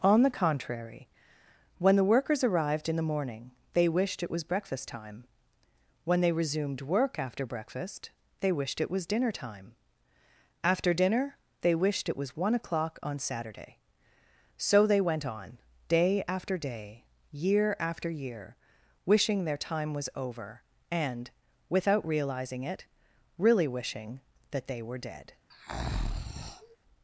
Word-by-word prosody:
On 210 +5 +8
the 275 - +5
contrary, 120 - -2 0.7
when 195 +2 +6
the 195 - +6
workers 260 +8 +4
arrived 155 -8 +2
in 160 - +1
the 165 - 0
morning 130 -6 -4 0.2
they 175 0 +5
wished 180 +2 0
it 175 - -4
was 170 0 -2
breakfast 175 -6 -3
time. 110 +1 -11 0.8
When 175 +1 +3
they 175 -1 +5
resumed 150 -4 -1
work 205 - +1
after 130 +2 -4
breakfast 125 - -8 0.3
they 195 - +2
wished 140 -2 -2
it - - 0
was 185 0 -2
dinner 230 +5 +1
time. 105 - -11 0.9
After 180 0 +3
dinner 230 +11 +2 0.2
they 170 -1 +4
wished 185 +1 +1
it 165 - -2
was 140 -2 -6
one 200 +8 +2
o'clock 160 -8 -2
on 145 -1 -4
Saturday. 115 -4 -6 0.8
So 205 +1 +6
they 205 -2 +5
went 160 -5 0
on, 110 -8 -8 0.3
day 180 +4 +4
after 185 +1 -2
day, 115 -7 -8 0.3
year 200 +7 +2
after 165 +1 -3
year, 130 - -8 0.5
wishing 205 -1 +4
their 150 -2 -1
time 155 0 -3
was 145 -1 -3
over 120 -3 -8 0.3
and, 130 -8 -2 0.4
without 200 +3 +3
realizing 130 -5 -2
it, 140 - -6 0.5
really 200 -4 +6
wishing 125 -1 -6 0.3
that 140 -3 -4
they 125 -3 -6
were 120 +3 -7
dead. 125 -1 -12
160 Hz, 140 wpm, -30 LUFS, 130-190 Hz, 0.9 s, On